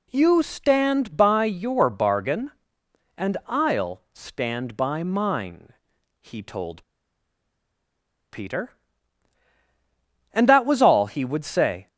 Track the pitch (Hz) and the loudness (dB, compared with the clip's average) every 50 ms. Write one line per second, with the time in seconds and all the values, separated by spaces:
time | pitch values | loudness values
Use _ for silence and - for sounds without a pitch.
0 | _ _ - 269 302 339 349 339 302 - - - - 285 269 269 277 277 277 277 | _ _ 0 2 4 4 4 2 0 -2 -8 -2 2 2 2 4 2 0 0 -2
1 | 254 190 151 151 202 208 214 214 220 220 196 175 190 247 262 262 170 123 104 98 | -2 -4 2 2 4 4 4 2 0 -2 -4 -4 -6 -4 0 2 0 0 2 0
2 | 113 101 101 101 95 117 147 208 254 285 _ _ _ _ _ _ _ _ _ _ | 2 2 2 0 0 -2 -4 -4 -4 -10 _ _ _ _ _ _ _ _ _ _
3 | _ _ _ - 190 202 196 - _ - 226 277 320 302 170 107 92 87 92 _ | _ _ _ -4 -4 -4 -4 -4 _ -6 -4 -2 0 0 0 -2 -4 -4 -8 _
4 | _ _ _ - - - _ - 127 117 117 120 127 120 107 113 131 135 151 160 | _ _ _ -20 -20 -14 _ -6 -4 -4 -4 -6 -8 -8 -4 -4 -4 -4 -2 -4
5 | 170 185 190 196 208 208 170 120 98 90 87 - - - _ _ _ _ _ _ | -4 -4 -4 -2 -2 -2 -2 -4 -6 -8 -12 -16 -20 -20 _ _ _ _ _ _
6 | _ _ _ _ _ - - 110 104 - - 101 90 82 85 - _ _ _ _ | _ _ _ _ _ -14 -14 -14 -14 -10 -8 -8 -8 -8 -10 -14 _ _ _ _
7 | _ _ _ _ _ _ _ _ _ _ _ _ _ _ _ _ _ _ _ _ | _ _ _ _ _ _ _ _ _ _ _ _ _ _ _ _ _ _ _ _
8 | _ _ _ _ _ _ - - 101 95 - 165 233 - _ _ _ _ _ _ | _ _ _ _ _ _ -14 -12 -10 -8 -6 -8 -8 -8 _ _ _ _ _ _
9 | _ _ _ _ _ _ _ _ _ _ _ _ _ _ _ _ _ _ _ _ | _ _ _ _ _ _ _ _ _ _ _ _ _ _ _ _ _ _ _ _
10 | _ _ _ _ _ _ _ 214 240 233 269 277 240 262 294 233 262 190 131 104 | _ _ _ _ _ _ _ 2 6 6 6 6 4 2 2 4 6 6 6 4
11 | 101 107 - 151 131 123 143 156 147 - - 180 151 113 92 90 92 _ _ | 2 -2 -4 -6 -6 -4 -4 -6 -8 -4 0 0 0 0 0 -6 -12 _ _